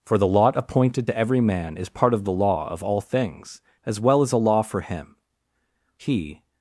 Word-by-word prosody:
For 110 - +2
the 100 -1 +3
lot 105 +7 +4
appointed 130 -1 0
to - - -2
every 120 +3 +1
man 90 -8 -1
is 90 +1 -8
part 125 +2 +2
of 100 -3 -3
the 95 - -2
law 100 0 0
of 85 +3 -9
all 100 +1 -1
things 125 - -5 0.2
as 105 -2 -5
well 135 +4 +5
as 130 -3 +1
a - - +3
law 110 -1 +3
for 110 - -5
him. - - -11 0.8
He 75 0 -5
110 Hz, 210 wpm, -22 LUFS, 95-125 Hz, 0.8 s, well